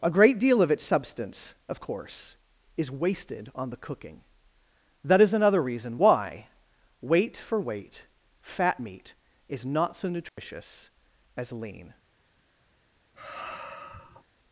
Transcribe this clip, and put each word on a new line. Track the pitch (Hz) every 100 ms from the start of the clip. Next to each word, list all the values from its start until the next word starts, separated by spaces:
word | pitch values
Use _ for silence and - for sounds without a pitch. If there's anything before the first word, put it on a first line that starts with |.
A | 175
great | 170 220 233
deal | 262 240
of | 160
its | 151
substance, | - 160 - - 101 - - - -
of | -
course, | - 123 - - - - _ _ _ -
is | 139
wasted | 135 175 202 - 113 110
on | - 131
the | 123
cooking. | - 139 80 80 _ _ _ _ _ _ _ _
That | 139 185
is | 208
another | 214 208 196
reason | 127 120 117 120
why, | 208 131 95 78 - _ _ _ _ _
weight | 123 170 226
for | - - 220
weight, | 120 107 92 - - _ _ _
fat | - - 180 -
meat | 113 92 - - _ _ _
is | 131
not | 127 151 175 -
so | 185
nutritious | 170 165 - - 82 - - - _ _ _ _ -
as | 123
lean. | 120 110 92 85 - _ _ _ _ _ _ _ _ _ _ _ - - - - - - - - - - - _ _ _